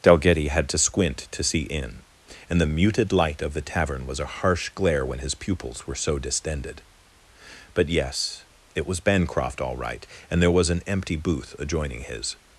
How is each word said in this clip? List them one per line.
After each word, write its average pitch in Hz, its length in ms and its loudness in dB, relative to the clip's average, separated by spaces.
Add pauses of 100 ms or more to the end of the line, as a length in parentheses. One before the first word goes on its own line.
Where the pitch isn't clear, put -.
Dalgetty 82 480 6
had 76 200 0
to - 80 -2
squint - 540 0
to - 120 -6
see - 180 0
in 62 420 -8 (460)
and 87 100 4
the 80 80 4
muted 95 440 2
light 82 300 2
of 73 120 -4
the 76 80 -4
tavern 71 440 -4
was 67 140 -8
a 73 60 -4
harsh - 440 0
glare 78 360 0
when 65 140 -6
his 67 160 -4
pupils - 500 -6
were 69 100 -8
so 76 240 -2
distended. 71 600 -6 (920)
But, 82 160 4
yes 71 560 -2 (300)
it 82 100 -2
was 90 140 -4
Bancroft 82 600 0
all 64 160 -4
right 60 300 -8 (240)
and 87 120 4
there 87 100 8
was 87 180 6
an 87 160 0
empty 95 300 -2
booth 78 420 -2
adjoining 71 440 -4
his. 60 340 -8 (240)